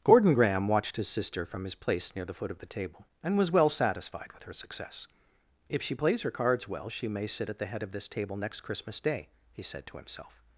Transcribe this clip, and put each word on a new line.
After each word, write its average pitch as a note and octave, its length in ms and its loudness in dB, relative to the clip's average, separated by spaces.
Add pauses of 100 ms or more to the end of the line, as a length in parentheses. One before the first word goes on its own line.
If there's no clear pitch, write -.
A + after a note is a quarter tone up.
Gordon G3+ 300 10
Graham G2+ 340 4
watched G#2+ 300 2
his G#2+ 120 -2
sister F#2 360 -2
from F#2+ 200 -8
his F#2+ 100 -8
place - 420 -4
near F#2 80 -6
the F2+ 100 -8
foot G2+ 160 -8
of F2+ 100 -10
the - 60 -16
table, - 400 -10 (160)
and F#3+ 140 -2
was F#3 160 2
well E3 160 6
satisfied F#2 640 -2
with - 120 -20
her F2+ 100 -14
success. - 540 -10 (600)
"If C#3+ 140 -4
she - 120 -6
plays D#3+ 280 0
her A#2+ 100 -2
cards B2 380 0
well E2 200 -6
she - 180 -6
may G#2 200 -2
sit G#2 220 -4
at G#2 100 -10
the G2+ 80 -4
head G#2 160 -6
of G2+ 80 -8
this G#2 160 -8
table G2+ 300 -6
next G2+ 240 -6
Christmas - 400 -6
day," D3 280 -4 (220)
he - 120 -14
said - 240 -8
to - 100 -16
himself. - 440 -14 (160)